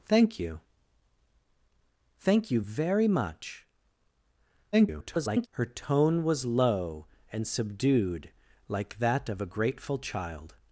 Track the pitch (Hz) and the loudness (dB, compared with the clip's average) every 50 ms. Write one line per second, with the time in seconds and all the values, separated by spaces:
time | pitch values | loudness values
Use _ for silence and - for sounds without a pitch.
0 | _ - 214 226 233 220 - - 87 82 80 80 _ _ _ _ _ _ _ _ | _ 4 6 6 6 4 2 -6 -6 -6 -6 -10 _ _ _ _ _ _ _ _
1 | _ _ _ _ _ _ _ _ _ _ _ _ _ _ _ _ _ _ _ _ | _ _ _ _ _ _ _ _ _ _ _ _ _ _ _ _ _ _ _ _
2 | _ _ _ _ - 190 202 226 220 - 127 113 101 101 107 127 156 170 190 214 | _ _ _ _ 2 2 2 2 2 0 -2 -2 -2 -2 -4 -4 -2 0 2 2
3 | 220 220 196 147 107 82 80 _ - - - - _ _ _ _ _ _ _ _ | 2 2 2 0 0 -2 -6 _ -14 -16 -16 -18 _ _ _ _ _ _ _ _
4 | _ _ _ _ _ _ _ _ _ _ _ _ _ _ - 220 214 - 78 76 | _ _ _ _ _ _ _ _ _ _ _ _ _ _ 4 4 4 4 2 -10
5 | - - - 170 143 104 107 240 240 _ _ - 120 - - - - - 143 143 | -10 -4 -4 -2 -2 0 -2 -2 -2 _ _ -4 -4 -4 -4 -14 -2 2 4 4
6 | 151 160 165 170 160 160 160 135 127 120 117 123 127 123 107 92 90 82 80 78 | 4 4 4 2 0 0 -2 0 -2 0 2 4 4 4 2 0 -2 -4 -8 -10
7 | 78 _ _ _ _ _ - 110 110 - - - 113 104 104 101 131 139 139 120 | -14 _ _ _ _ _ -6 -6 -6 -4 -4 -4 -4 -6 -4 -2 2 2 4 4
8 | 101 92 87 80 - - _ _ _ _ - _ _ - 101 98 104 - - 104 | 2 0 -4 -6 -10 -14 _ _ _ _ -20 _ _ -6 -6 -6 -6 -8 -6 -2
9 | 120 117 123 139 - - 104 92 104 87 - 107 110 127 127 - - - 143 131 | 0 0 0 0 -2 -6 -6 -6 -6 -6 -2 -2 -2 -2 -2 -4 -6 -6 -6 -6
10 | 135 - - 101 90 85 80 76 76 80 - _ _ _ | -6 -8 -6 -6 -6 -6 -10 -12 -14 -18 -20 _ _ _